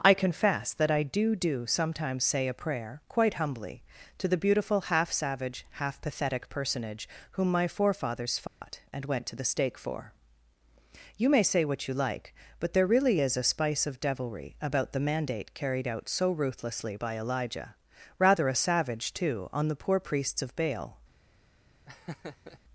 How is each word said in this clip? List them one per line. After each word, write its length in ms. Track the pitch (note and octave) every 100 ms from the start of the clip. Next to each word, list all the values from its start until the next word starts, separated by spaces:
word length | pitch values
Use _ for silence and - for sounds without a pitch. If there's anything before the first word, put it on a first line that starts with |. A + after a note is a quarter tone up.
I 120 | F#3+
confess 580 | G3 F#3+ - G#3 A#2 A2+
that 160 | - D3+
I 140 | D3+
do 320 | C#3+ G3+ A3
do 300 | G#3 E3+ C3 A#2+
sometimes 580 | - D#3+ D#3+ D3 C3
say 220 | - C#3 C3
a 80 |
prayer, 460 | B2 D#3+ C3 A2 C3 _
quite 280 | - A3+
humbly, 480 | - D3+ A#2+ F#2+ - - - - -
to 100 | F3+
the 100 | F3
beautiful 440 | G3 G3+ - G3+
half 300 | - D#3+ E3+
savage, 560 | - C#3+ C3+ C3 B2+ -
half 280 | - C#3+ -
pathetic 480 | D3+ - C#3 B2+ -
personage 580 | C#3+ C#3 C3 A2+ G#2+ - - -
whom 180 | - F#3
my 160 | F3+ F3
forefathers 720 | - G3+ F#3+ B2 A#2+ B2 -
fought 400 | - _ - - _
and 140 | C#3
went 220 | C3+ B2+ -
to 80 |
the 100 | -
stake 320 | B2+ - C3 -
for! 360 | B2+ A#2+ - _ _ _ _ _ _ _ _ - - -
You 120 | B3
may 140 | C#4
say 220 | G3 F#3
what 220 | D3+ C#3 -
you 60 |
like, 400 | C3 B2+ - - - - -
but 140 | F3
there 140 | F#3+ F#3
really 340 | A#3+ C4+ F3+
is 160 | C3+
a 80 | B2
spice 420 | - - D3+ D3
of 140 | D3+ B2+
devilry 560 | D3 C3+ B2 G2 C#2+ -
about 320 | D3 C#3 -
the 80 | C3+
mandate 520 | D3 D#3 C#3+ A2+ -
carried 340 | - C#3 C3 B2+
out 200 | A2+ -
so 240 | - F#3
ruthlessly 640 | E3 C3+ - A#2+ - A2+
by 240 | G2+ A#2 A2+
Elijah, 580 | A2+ B2+ A#2+ D#2 A#1+ - _ - - _
rather 300 | F#3 G3 C3+
a 60 |
savage, 600 | C3 - F3 C#3 A2+ -
too, 340 | - E3+ A2 F#2
on 160 | D3 D3+
the 80 |
poor 240 | D3 - F#3+
priests 440 | - C#3+ C3+ -
of 120 | B2+
Baal! 440 | - D#3+ A2 B1+ - - _ _ _ _ _ _ _ - - - - D#3+ - - - -